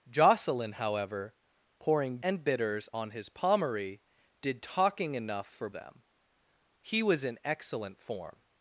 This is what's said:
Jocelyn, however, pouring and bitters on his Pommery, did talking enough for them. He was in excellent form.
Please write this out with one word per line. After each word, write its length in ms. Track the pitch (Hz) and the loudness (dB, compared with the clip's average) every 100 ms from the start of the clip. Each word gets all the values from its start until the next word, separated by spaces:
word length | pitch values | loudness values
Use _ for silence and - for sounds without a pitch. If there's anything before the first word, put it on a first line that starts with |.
| - | -4
Jocelyn, 640 | 127 165 220 - 127 113 | 6 6 6 2 -2 -4
however, 640 | 104 110 104 98 104 104 _ _ _ _ _ | -2 -2 0 -2 -4 -6 _ _ _ _ _
pouring 420 | - 151 131 123 | 2 2 2 -2
and 220 | 175 190 | -2 0
bitters 440 | 147 127 110 104 - | 0 2 0 -2 -4
on 200 | 113 110 | -6 -6
his 180 | 110 101 | -8 -10
Pommery, 720 | - 180 208 151 107 98 98 _ _ _ _ | -2 4 4 2 -2 -4 -10 _ _ _ _
did 200 | 139 120 | -4 -4
talking 540 | - - 196 196 165 | -4 2 2 2 -4
enough 320 | 131 110 101 - | -4 -4 -6 -6
for 220 | - 107 | -10 -8
them. 320 | 90 - - _ _ _ _ _ _ _ _ | -8 -14 -20 _ _ _ _ _ _ _ _
He 220 | - 220 | -2 2
was 220 | 220 156 | 4 2
in 140 | 131 117 | 2 -4
excellent 560 | 143 156 - 117 101 95 | -4 -4 -4 -6 -8 -10
form. 420 | - 101 82 - _ _ | -8 -8 -8 -16 _ _